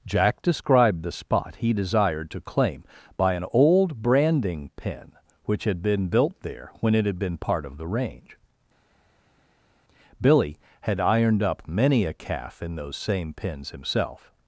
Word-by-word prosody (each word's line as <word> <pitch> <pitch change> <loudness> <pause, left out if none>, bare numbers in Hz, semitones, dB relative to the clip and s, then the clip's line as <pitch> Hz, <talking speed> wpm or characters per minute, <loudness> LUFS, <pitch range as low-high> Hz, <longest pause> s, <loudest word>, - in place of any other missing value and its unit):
Jack - - +2
described 125 - +4
the 85 - -5
spot - - -3
he 115 0 +1
desired 95 -6 0
to - - -8
claim - - -1 0.3
by 95 -1 +3
an 90 0 -4
old 155 - +5
branding 120 - +2
pen - - -9 0.3
which 105 0 -2
had 95 -6 -1
been 100 -2 0
built - - +1
there - - -11
when 110 -1 +2
it 110 -1 +3
had 100 -3 -1
been 90 -3 -3
part 75 - -3
of 70 +1 -13
the 80 +1 -8
range. 120 +5 -5 1.8
Billy 75 +1 +4 0.2
had - - -2
ironed 110 -1 +3
up 100 - -2
many 115 - +3
a 80 - -4
calf - - -8
in 85 -1 -6
those 70 -2 -8
same 90 -7 -3
pens 75 -5 -8
himself. 65 - -4
100 Hz, 155 wpm, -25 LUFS, 85-115 Hz, 1.8 s, old